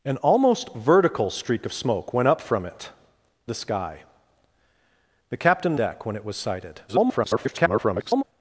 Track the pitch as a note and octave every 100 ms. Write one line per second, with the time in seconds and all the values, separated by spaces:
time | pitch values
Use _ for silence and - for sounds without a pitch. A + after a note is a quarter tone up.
0 | C#3 B2+ D3 A#3 C4+ A#3 - A#2 A2+ F#3
1 | E3+ - G2+ - - A2+ G2+ - C3+ G2
2 | - B2 B2 D#3 - A2 F2+ - - -
3 | _ _ _ _ - A2+ - G2+ E2+ D2
4 | - _ _ _ _ _ _ _ _ _
5 | _ _ _ B2 E3+ F3+ F3+ D3 G#2 -
6 | A2 G#2 G#2 - - F#2 F2+ - - A2+
7 | B3 F3+ G#2+ - - - E3+ - A2 F2+
8 | - B3+ C#4 _